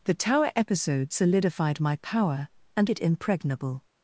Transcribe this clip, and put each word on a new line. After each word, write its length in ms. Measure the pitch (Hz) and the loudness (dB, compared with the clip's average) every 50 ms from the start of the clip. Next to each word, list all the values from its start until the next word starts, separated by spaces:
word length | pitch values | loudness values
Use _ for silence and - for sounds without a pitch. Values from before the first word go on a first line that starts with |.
| _ | _
The 100 | - 170 | -2 -2
tower 360 | - - 214 262 294 302 - - | 0 0 2 2 2 2 2 0
episode 580 | 226 220 - 202 165 - 160 143 135 135 139 - | -2 0 0 -2 -2 0 0 0 0 -2 -4 -2
solidified 680 | - 190 175 180 196 185 180 - - 160 151 147 - | 0 2 4 4 4 2 0 0 0 -2 -2 0 0
my 180 | 151 147 147 | 0 -2 -2
power, 520 | - - - - 226 214 170 139 143 147 - _ - - _ _ | -4 -6 -4 -2 0 0 0 0 -4 -6 -8 _ -20 -20 _ _
and 160 | 214 208 202 | 0 0 0
it 80 | 220 | 0
impregnable. 840 | - - 170 165 - - - 196 160 - 139 135 - 139 131 131 135 _ _ _ _ | 0 0 0 0 0 0 -2 -2 -2 -2 -4 -4 -2 -4 -6 -6 -8 _ _ _ _